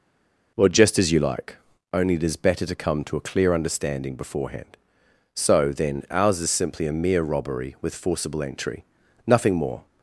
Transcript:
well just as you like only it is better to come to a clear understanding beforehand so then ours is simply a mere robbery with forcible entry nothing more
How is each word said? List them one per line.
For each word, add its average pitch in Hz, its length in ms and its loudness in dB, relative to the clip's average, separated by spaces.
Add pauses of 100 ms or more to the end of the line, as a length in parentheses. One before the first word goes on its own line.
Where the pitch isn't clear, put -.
(560)
well 98 120 6
just 104 300 6
as 85 140 4
you 80 80 4
like 69 360 -4 (360)
only 92 220 2
it 80 80 0
is 80 140 -2
better 90 280 0
to 87 120 -6
come 76 280 -2
to - 120 -6
a 71 40 -4
clear 92 340 2
understanding 71 600 -4
beforehand 65 640 -8 (580)
so 73 380 2
then 71 400 -4
ours 95 260 2
is 85 140 -2
simply 85 340 -4
a 73 60 -2
mere 85 320 0
robbery 67 580 -4
with 82 140 -4
forcible 78 480 -4
entry - 400 -8 (420)
nothing 113 300 4
more 67 280 -4 (180)